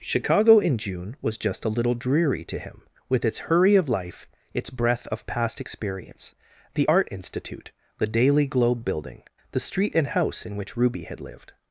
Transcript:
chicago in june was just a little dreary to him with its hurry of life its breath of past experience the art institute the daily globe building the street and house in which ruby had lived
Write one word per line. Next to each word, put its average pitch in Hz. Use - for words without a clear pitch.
chicago 214
in 151
june 92
was 107
just -
a 113
little 117
dreary 127
to -
him -
with 127
its -
hurry 185
of 175
life 92
its -
breath 120
of -
past 117
experience -
the 147
art 180
institute -
the 110
daily 131
globe 120
building 76
the 131
street -
and 151
house -
in 101
which 101
ruby 117
had -
lived 62